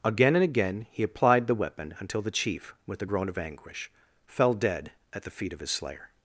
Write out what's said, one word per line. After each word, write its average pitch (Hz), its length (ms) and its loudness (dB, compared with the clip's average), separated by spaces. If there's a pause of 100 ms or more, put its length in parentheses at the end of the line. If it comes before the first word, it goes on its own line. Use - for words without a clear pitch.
Again 123 320 6
and 180 80 6
again 110 460 0
he - 120 -4
applied 123 460 4
the 123 60 2
weapon 80 460 -4
until 98 220 -6
the 104 100 -6
chief, - 420 -4 (120)
with 95 160 -8
a 101 40 -4
groan 95 260 0
of 90 80 -6
anguish, - 540 -10 (360)
fell 123 260 4
dead 90 380 -2 (200)
at 101 120 -12
the - 80 -12
feet - 240 -6
of - 60 -14
his 71 100 -8
slayer. - 400 -8 (160)